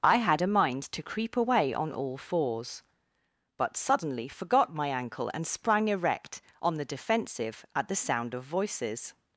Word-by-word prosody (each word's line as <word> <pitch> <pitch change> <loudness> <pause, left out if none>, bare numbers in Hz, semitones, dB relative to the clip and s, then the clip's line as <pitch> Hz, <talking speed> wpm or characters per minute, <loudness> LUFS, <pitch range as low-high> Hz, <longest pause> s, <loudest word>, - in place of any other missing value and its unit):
I - - +9
had 175 -9 +4
a 180 - +3
mind 140 -10 +3
to 160 - -5
creep 225 +7 -4
away 240 - +4
on 155 -1 -2
all 135 -1 -4
fours, 125 -6 -2 0.8
but - - -1
suddenly 130 -5 0
forgot 195 - +3
my 150 -1 -1
ankle 125 -3 -3
and 160 +1 -4
sprang 215 +4 +2
erect, 185 -4 -1 0.2
on 170 -1 +2
the 145 -1 -4
defensive, 140 - -2
at - - 0
the 195 - -2
sound 120 -7 0
of 125 - -7
voices. 155 - -3
155 Hz, 165 wpm, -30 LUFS, 130-205 Hz, 0.8 s, I